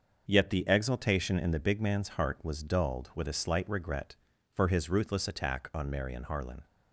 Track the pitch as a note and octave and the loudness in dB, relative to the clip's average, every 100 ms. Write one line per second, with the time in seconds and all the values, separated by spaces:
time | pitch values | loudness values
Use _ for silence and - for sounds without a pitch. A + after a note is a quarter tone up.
0 | _ _ - G2 F#2+ F#2+ F2 G2+ A2 B2 | _ _ 4 4 6 0 4 4 4 0
1 | - F#2+ - F#2 E2+ D#2+ G2 G#2 G#2+ G2+ | 2 2 2 0 2 2 0 0 0 0
2 | G2+ - C#2 C2+ E2 D2+ D#2 F2+ D#2 B1+ | -2 -2 -2 -2 -6 -6 -2 0 0 -2
3 | - - D#2 D#2+ - E2 F#2 G2+ E2 C#2+ | -8 -6 -4 -4 0 0 0 -4 -2 -6
4 | - - _ _ _ - F#2 F2+ D2+ F#2+ | -6 -18 _ _ _ 0 2 2 2 0
5 | G#2+ G2 - - D2+ C2 - D#2 C#2 C#2 | 0 -2 -4 -4 -4 -4 -6 -6 -4 -4
6 | C2 B1 C2+ D2 B1 B1 - _ _ | -4 -8 -6 -6 -6 -12 -16 _ _